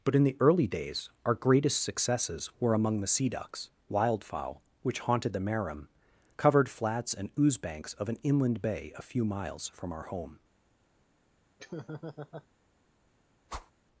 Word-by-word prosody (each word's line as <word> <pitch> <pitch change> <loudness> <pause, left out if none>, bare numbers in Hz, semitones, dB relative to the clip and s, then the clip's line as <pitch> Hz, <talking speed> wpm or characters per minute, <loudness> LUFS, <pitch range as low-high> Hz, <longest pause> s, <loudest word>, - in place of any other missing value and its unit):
But 135 0 +2
in 140 - +8
the 135 -1 +2
early 160 +5 +6
days - - -5 0.2
our - - +3
greatest 135 +2 +4
successes 125 0 -1
were 120 -3 +3
among 110 -1 +1
the 100 - -5
sea 130 +6 +4
ducks - - -9 0.2
wildfowl 105 0 -1 0.2
which - - -2
haunted 120 -4 0
the 100 - -2
marram 95 -8 -4 0.5
covered 145 -3 +6
flats 115 +1 -3
and 100 -1 -8
ooze 145 -3 +5
banks 80 -3 -9
of 105 - -6
an 115 - -3
inland 135 -5 +2
bay 110 -3 -4
a - - -12
few 120 -3 -2
miles 100 -2 -5
from 95 - -9
our 80 -1 -9
home. - - -10
115 Hz, 140 wpm, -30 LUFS, 100-130 Hz, 0.5 s, in